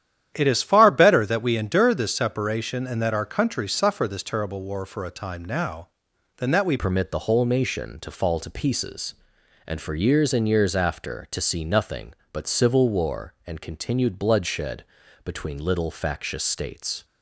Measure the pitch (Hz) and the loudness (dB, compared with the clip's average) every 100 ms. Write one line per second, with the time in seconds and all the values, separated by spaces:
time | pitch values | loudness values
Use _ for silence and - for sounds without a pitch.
0 | _ _ _ - 139 120 - 202 214 143 | _ _ _ 2 4 4 4 8 8 10
1 | 180 156 101 113 120 113 107 175 247 190 | 8 8 2 0 0 0 2 4 4 2
2 | 107 - 113 - 107 113 - 127 127 117 | -2 0 -2 -2 -2 -2 -4 -6 -4 -2
3 | 113 107 104 - 233 - 101 - 202 - | 0 0 -2 0 0 -2 -4 0 0 0
4 | 107 98 - 110 104 98 98 98 95 - | -4 -4 -6 -4 -4 -6 -6 -6 -6 -8
5 | 90 - 98 87 87 135 151 82 - _ | -8 -8 -10 -8 -6 -6 -6 -8 -16 _
6 | _ _ _ _ 127 175 190 139 95 92 | _ _ _ _ 0 0 0 0 0 0
7 | 92 78 - 113 120 127 127 - 57 57 | -2 -4 0 2 2 0 -2 -4 -10 -12
8 | - - 92 82 87 - 139 120 - - | -14 -2 -2 -2 -4 -4 -2 -2 -6 -10
9 | - - _ _ _ _ - 80 - 78 | -14 -14 _ _ _ _ -10 -8 -6 0
10 | 107 147 147 123 110 110 98 95 87 - | 2 2 2 2 2 2 2 2 0 -2
11 | - 57 - - - 85 80 104 - 65 | -10 -12 -10 -6 -4 -4 0 0 0 -10
12 | 55 - _ 78 - - 120 131 127 98 | -10 -20 _ -10 -6 0 2 4 2 2
13 | 78 55 53 _ - 80 - 82 - 123 | -2 -4 -10 _ -12 -10 -10 -10 -4 0
14 | 123 95 104 110 87 - 71 58 - _ | 0 0 0 2 0 -6 -6 -8 -14 _
15 | - _ - - 80 71 80 87 82 - | -20 _ -12 -8 -8 -4 -2 0 -2 -4
16 | 78 71 - 73 - - 71 - - - | -4 -4 -8 -6 -6 -4 -8 -8 -10 -10
17 | _ _ | _ _